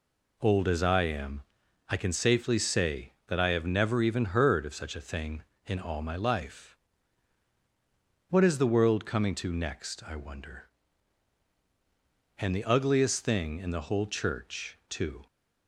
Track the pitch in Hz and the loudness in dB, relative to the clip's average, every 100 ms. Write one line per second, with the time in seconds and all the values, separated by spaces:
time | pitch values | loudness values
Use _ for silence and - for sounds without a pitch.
0 | _ _ _ _ 113 101 92 85 90 92 | _ _ _ _ 2 4 2 2 4 4
1 | 85 73 69 69 - _ _ _ - 98 | 2 -2 -6 -10 -14 _ _ _ -6 -4
2 | 95 82 120 120 123 113 - - 85 69 | -2 2 4 2 2 0 0 0 0 -2
3 | 69 _ _ 87 90 87 82 92 107 120 | -10 _ _ 0 2 0 0 0 2 2
4 | 113 117 107 101 139 87 71 - 76 85 | 0 0 0 2 4 2 -2 -10 -10 -10
5 | - 85 78 78 - _ - 92 85 78 | -8 -6 -6 -8 -14 _ -6 -6 -4 -6
6 | 78 85 117 110 67 - - _ _ _ | -6 -4 -2 -2 -4 -16 -20 _ _ _
7 | _ _ _ _ _ _ _ _ _ _ | _ _ _ _ _ _ _ _ _ _
8 | _ _ _ 180 185 143 127 117 113 110 | _ _ _ 4 4 4 4 6 6 4
9 | - 110 104 87 95 85 80 71 - - | 0 0 0 -2 -4 -2 -4 -6 -12 -14
10 | - 78 71 69 69 - - _ _ _ | -10 -10 -10 -14 -14 -18 -20 _ _ _
11 | _ _ _ _ _ _ _ _ _ _ | _ _ _ _ _ _ _ _ _ _
12 | _ _ _ - 101 92 110 127 135 139 | _ _ _ -4 -2 0 2 2 4 2
13 | 131 - - 107 78 80 92 85 73 101 | 2 0 0 0 -2 -6 -4 -6 -2 -4
14 | 104 - 95 65 - - - - _ - | -2 -4 -4 -4 -10 -14 -14 -18 _ -6
15 | 80 71 - _ _ _ | -6 -8 -20 _ _ _